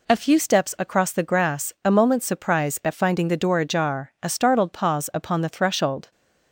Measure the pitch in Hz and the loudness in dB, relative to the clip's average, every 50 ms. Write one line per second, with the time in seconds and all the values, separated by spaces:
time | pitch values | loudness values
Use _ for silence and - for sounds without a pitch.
0 | _ - 233 - - - 294 320 - - 226 190 185 - - - 185 - - 196 | _ 0 0 0 4 2 2 2 4 4 2 2 2 0 -6 -8 -8 -2 0 0
1 | 185 - - - 170 - 180 185 180 160 143 143 - - - _ _ 196 196 208 | 0 0 -2 -4 -2 0 0 0 0 0 -2 -4 -8 -10 -12 _ _ 2 4 4
2 | 226 247 262 247 - - 190 - - - 175 160 151 147 - - - 160 - - | 4 4 2 0 -2 -6 -8 -6 -2 0 0 0 0 -2 -4 -4 -4 -6 -2 0
3 | 190 185 180 175 170 165 175 160 185 185 180 170 160 151 - 170 156 147 139 135 | -2 0 0 0 0 0 0 0 0 0 0 0 -2 -2 -2 -2 -2 -2 -4 -6
4 | 139 - _ _ - 170 - - - 247 262 233 190 170 - - 202 175 156 147 | -10 -12 _ _ -8 -8 -2 0 2 2 4 2 0 -2 -2 -4 -2 -2 -2 -2
5 | 147 - - 165 - - 180 165 165 160 - - 185 190 185 - 165 139 135 131 | -4 -6 -8 -8 -4 -2 -2 -2 -2 -4 -2 -2 -2 -2 0 -2 -2 -2 -2 -6
6 | - _ _ _ _ _ _ _ _ _ | -10 _ _ _ _ _ _ _ _ _